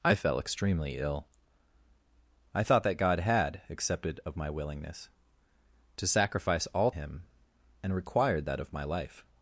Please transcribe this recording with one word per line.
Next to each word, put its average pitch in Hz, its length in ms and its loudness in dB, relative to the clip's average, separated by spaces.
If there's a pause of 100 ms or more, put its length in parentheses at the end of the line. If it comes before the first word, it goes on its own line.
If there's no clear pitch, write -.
I 85 120 6
fell 69 240 2
extremely 78 580 0
ill. 71 300 -2 (1300)
I 104 100 2
thought 117 200 6
that 92 140 2
God 90 220 4
had 87 500 2
accepted - 560 -4
of 76 100 -6
my 78 140 -4
willingness 73 600 -8 (880)
to 98 100 -2
sacrifice 98 600 2
all 104 220 2
him, 76 340 -6 (600)
and 95 100 -2
required 92 520 0
that 69 160 -4
of 71 100 -10
my 73 140 -6
life. 76 400 -6 (160)